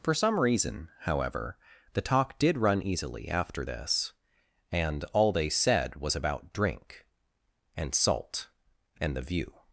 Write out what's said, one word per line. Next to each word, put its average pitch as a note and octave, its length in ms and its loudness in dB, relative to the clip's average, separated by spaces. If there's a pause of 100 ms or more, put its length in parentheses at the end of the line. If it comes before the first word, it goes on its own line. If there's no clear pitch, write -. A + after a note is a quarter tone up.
For D#3+ 120 0
some G#3+ 260 2
reason, A2+ 500 2 (120)
however, B1+ 560 -2 (360)
the A#2+ 80 0
talk - 380 0
did D#3 180 4
run G2+ 240 4
easily D#2+ 500 -4
after E2+ 360 -2
this, - 500 -4 (580)
and D#2 420 0
all G#2+ 200 4
they E2 160 0
said D2+ 480 0
was D2 180 -4
about D2 380 -4
drink - 540 -4 (680)
and C#2+ 180 -4
salt - 540 -2 (520)
and D2+ 160 -2
the C2 60 -4
view. D#2 320 -4 (200)